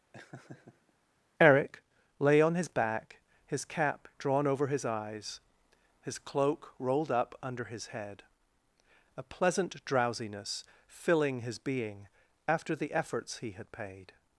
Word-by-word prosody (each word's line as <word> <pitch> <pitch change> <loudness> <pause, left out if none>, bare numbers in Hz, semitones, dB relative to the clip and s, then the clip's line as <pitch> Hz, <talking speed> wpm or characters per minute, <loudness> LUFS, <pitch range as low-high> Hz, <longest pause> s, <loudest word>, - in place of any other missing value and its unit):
Eric - - +8 0.4
lay 145 +2 +8
on 160 +2 +5
his 180 -4 -1
back, 110 -1 -2 0.3
his - - -4
cap - - -1
drawn 140 0 +2
over 140 +1 +2
his 140 -1 -2
eyes, 110 -2 -5 0.6
his - - -7
cloak 140 +2 -1
rolled 135 +5 0
up 120 +1 +1
under 125 -2 -6
his 115 -3 -10
head, 100 -1 -10 0.9
a - - -9
pleasant 180 -4 0
drowsiness 120 -6 -1 0.2
filling 145 -7 +1
his 115 -3 -7
being 110 -7 -5 0.4
after 160 +1 +1
the 155 -1 -5
efforts 160 0 -3
he 120 -5 -8
had 95 - -16
paid. 95 -4 -12
130 Hz, 125 wpm, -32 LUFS, 110-150 Hz, 0.9 s, Eric